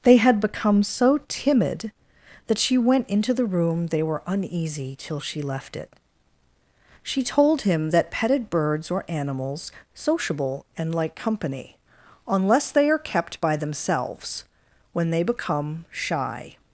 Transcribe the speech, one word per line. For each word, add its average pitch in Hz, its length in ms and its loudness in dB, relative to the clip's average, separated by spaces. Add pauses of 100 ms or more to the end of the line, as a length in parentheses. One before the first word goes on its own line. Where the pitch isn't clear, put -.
They 247 140 10
had 226 220 4
become 202 440 2
so 262 440 2
timid, 208 640 0 (560)
that 220 100 0
she - 200 0
went 254 320 2
into 214 240 2
the 240 120 0
room 170 420 0
they 160 160 0
were 156 220 -4
uneasy 160 720 -4
till 151 220 -8
she - 220 -8
left 135 340 -8
it. - 180 -12 (1080)
She - 200 -4
told 294 400 2
him 160 280 2
that - 200 2
petted 233 380 -2
birds 156 420 0
or 180 160 -4
animals 143 640 -6 (220)
sociable 143 720 -2 (120)
and 160 160 -4
like 165 220 -2
company, 160 600 -4 (500)
unless 196 440 2
they 294 180 4
are 311 80 4
kept - 440 -4
by 156 140 2
themselves, 147 880 -4 (500)
when 170 160 0
they 165 140 0
become 165 680 -4
shy. 127 680 -6 (140)